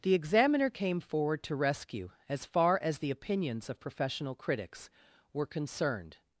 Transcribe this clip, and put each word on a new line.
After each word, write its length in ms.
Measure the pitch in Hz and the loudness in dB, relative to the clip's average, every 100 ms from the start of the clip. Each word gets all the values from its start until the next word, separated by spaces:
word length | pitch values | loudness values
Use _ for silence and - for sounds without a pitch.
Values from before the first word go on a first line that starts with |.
The 120 | 190 | 4
Examiner 560 | 185 151 214 277 294 269 | 2 4 4 6 4 2
came 280 | - 190 175 | 0 -2 -2
forward 440 | - 156 151 156 | -2 0 0 0
to 120 | - | -2
rescue, 540 | 143 139 143 - 113 92 _ - | 0 0 0 -6 -8 -8 _ -8
as 160 | 143 | -8
far 360 | - 175 170 190 | -2 2 4 4
as 160 | 160 147 | 0 -2
the 140 | 147 | -4
opinions 580 | 135 - 196 156 113 - | -4 -2 -2 0 -4 -6
of 100 | 120 | -8
professional 540 | 139 - 135 - 139 | -10 -4 -4 -2 -6
critics 560 | 131 - 127 90 - - _ - _ _ | -6 -2 -2 -4 -14 -20 _ -20 _ _
were 140 | 143 | -6
concerned. 720 | 147 160 147 - 156 110 82 - _ _ | -4 -4 -6 -2 -2 -2 -8 -18 _ _